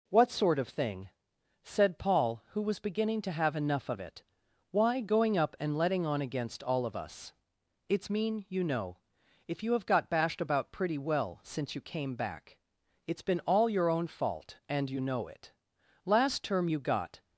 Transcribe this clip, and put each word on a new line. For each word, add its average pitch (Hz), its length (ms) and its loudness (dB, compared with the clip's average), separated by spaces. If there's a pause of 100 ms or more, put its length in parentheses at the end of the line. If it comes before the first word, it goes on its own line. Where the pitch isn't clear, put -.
"What 233 220 6
sort 170 260 4
of 131 100 -2
thing?" 95 420 -4 (520)
said 196 380 2
Paul, 131 500 2
who 214 140 -2
was 208 160 -2
beginning 214 420 -2
to 196 100 -4
have 156 240 0
enough 147 320 0
of 113 120 -4
it. 87 240 -12 (480)
"Why, 233 280 2
going 220 380 2
up 156 220 0
and 151 180 0
letting 180 300 0
on 147 140 0
against 123 420 -4
all 127 240 0
of 101 80 -6
us - 380 -10 (540)
it's - 220 -2
mean, 214 400 -2
you 185 140 -2
know. 110 340 -2 (500)
If - 140 -6
you 226 120 0
have 226 120 -2
got 175 240 2
bashed 160 320 0
about 139 300 0
pretty 175 260 -2
well 135 460 -2
since - 320 -6
you 139 60 -6
came 135 340 -6
back, 104 420 -8 (480)
it's 165 160 -4
been 180 200 0
all 214 280 2
your 180 220 2
own 165 160 0
fault, 95 500 -4 (100)
and 143 220 0
you 135 100 -4
know 131 280 -2
it. - 240 -18 (520)
Last 247 400 2
term 185 240 0
you 160 140 0
got 110 400 -2 (180)